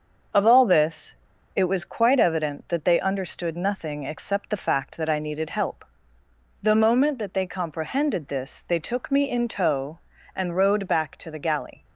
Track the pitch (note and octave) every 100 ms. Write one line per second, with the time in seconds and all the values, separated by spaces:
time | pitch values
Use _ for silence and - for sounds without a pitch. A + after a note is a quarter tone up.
0 | _ _ _ G3+ G#3 B3+ A#3 E3 D#3 -
1 | - - _ _ _ - F#3 F#3 - -
2 | A#3 C4 F3+ D#3+ D3+ C#3+ - E3+ F3+ E3+
3 | F#3+ G3 F3+ - E3+ E3 F#3+ G3+ D#3 D3
4 | C#3 D#3+ - G3+ _ G3 - C#3 C#3 -
5 | D#3+ D3+ D3+ D3 D#3 G#3+ E3+ - - _
6 | _ _ _ _ _ _ G#3 G#3+ A3 B3
7 | D4 B3+ G3+ G3 F#3 F#3+ E3 E3 D#3 C4
8 | D4+ G3+ C#3+ C#3 C3+ - - E3+ - A#3+
9 | - C#4 C#4+ A#3+ A#3+ - E3+ C#3 C#3 E3
10 | _ _ - - F3+ E3+ G3 G#3 F#3+ E3+
11 | D3+ - E3 D3+ D#3 D3+ B2 - _